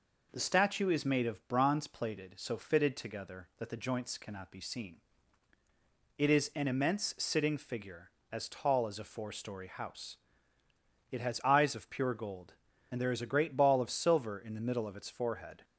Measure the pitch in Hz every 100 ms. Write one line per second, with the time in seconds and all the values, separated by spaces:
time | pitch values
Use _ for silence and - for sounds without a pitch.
0 | _ _ _ 123 - 180 202 - 196 156
1 | 135 131 117 110 _ 123 139 147 - -
2 | 117 98 95 104 - 117 - 151 147 123
3 | 104 101 92 92 92 _ - 117 127 127
4 | 120 - - 101 92 95 - 123 101 82
5 | _ _ _ _ _ _ _ _ _ _
6 | _ - 147 147 - - 139 131 143 202
7 | - - - 160 151 147 - 117 98 87
8 | 95 _ _ 117 - - 147 131 110 101
9 | 104 - 107 - - 95 92 - 107 -
10 | - - _ _ _ _ _ _ _ _
11 | _ 123 120 117 131 143 147 117 - -
12 | 127 110 107 92 90 _ _ _ _ 123
13 | 127 120 117 139 160 135 139 131 120 -
14 | 170 165 113 101 113 107 117 120 107 98
15 | - - 120 107 82 80 -